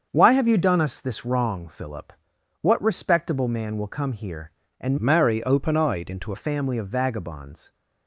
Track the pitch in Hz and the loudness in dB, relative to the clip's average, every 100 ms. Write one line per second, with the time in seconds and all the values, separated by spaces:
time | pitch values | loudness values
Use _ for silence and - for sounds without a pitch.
0 | _ 143 202 262 233 220 185 180 151 - | _ 6 6 6 4 4 4 2 0 -2
1 | 131 117 120 127 120 92 82 - 78 73 | -6 -6 -2 0 0 -2 -8 -10 -10 -10
2 | - - _ _ _ _ 156 - 220 - | -12 -20 _ _ _ _ 0 2 2 -2
3 | - 170 - 135 123 117 110 107 104 - | 0 0 0 -2 0 -2 -2 -4 -4 -4
4 | 143 113 104 80 80 _ _ _ 127 135 | -4 -4 -6 -8 -10 _ _ _ -2 0
5 | 113 165 131 110 127 139 156 156 151 92 | 2 4 4 2 2 0 2 0 0 -2
6 | 85 92 107 95 151 147 135 123 98 123 | -4 -8 -6 -6 -4 -2 -2 -4 -4 -2
7 | 131 113 82 73 69 - - _ _ _ | -2 -4 -8 -10 -12 -16 -20 _ _ _